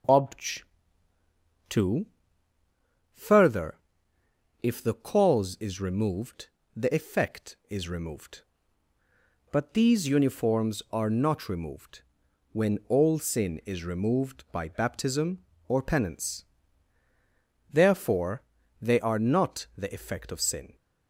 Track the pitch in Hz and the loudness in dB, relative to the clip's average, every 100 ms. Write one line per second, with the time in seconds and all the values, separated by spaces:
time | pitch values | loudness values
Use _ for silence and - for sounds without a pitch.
0 | - 139 135 - - - - _ _ _ | 6 4 4 -10 -12 -12 -16 _ _ _
1 | _ _ _ _ _ _ _ 117 92 123 | _ _ _ _ _ _ _ 0 0 -2
2 | 220 _ _ _ _ _ _ _ _ _ | -4 _ _ _ _ _ _ _ _ _
3 | _ _ - 208 170 104 78 - _ _ | _ _ 4 6 6 4 -6 -10 _ _
4 | _ _ _ _ _ _ 120 - 113 107 | _ _ _ _ _ _ -4 -2 -4 -6
5 | - 208 196 123 95 - 107 90 95 92 | 0 4 4 4 0 -6 -8 -6 -4 -2
6 | 107 90 123 - - _ _ 110 117 156 | -2 -2 -8 -14 -20 _ _ -4 -2 -2
7 | - 208 131 - - - _ 104 85 87 | -2 -2 -2 -6 -20 -20 _ -8 -6 -6
8 | 82 71 - - _ _ _ _ _ _ | -8 -10 -18 -20 _ _ _ _ _ _
9 | _ _ _ _ _ 143 143 220 233 233 | _ _ _ _ _ -4 -2 2 4 4
10 | 143 143 135 - 117 113 110 104 - 110 | 2 2 2 0 0 2 0 -4 -8 -4
11 | 107 113 147 147 - 90 80 67 - - | 0 0 0 -2 -6 -8 -8 -12 -20 -20
12 | _ _ _ _ _ 110 107 104 _ 131 | _ _ _ _ _ -2 0 0 _ 2
13 | 160 160 - 127 95 80 - 92 87 90 | 4 2 -2 -2 -2 -4 -8 -8 -6 -2
14 | 107 127 135 - _ 87 82 - 120 - | 0 0 -2 -10 _ -10 -8 -4 -4 -2
15 | 135 139 165 185 _ _ _ 131 - 156 | -4 -2 -4 -6 _ _ _ -2 0 -2
16 | 95 67 - - _ _ _ _ _ _ | -2 -6 -10 -10 _ _ _ _ _ _
17 | _ _ _ _ _ _ _ 143 190 185 | _ _ _ _ _ _ _ 4 4 4
18 | - 92 87 117 _ _ _ _ 110 120 | 0 0 -2 -6 _ _ _ _ 0 2
19 | 113 110 117 170 170 - - - 98 98 | 2 0 2 2 0 -4 -14 -10 -8 -8
20 | - - - 85 - 78 - - _ _ | -10 -10 -10 -8 -8 -8 -14 -20 _ _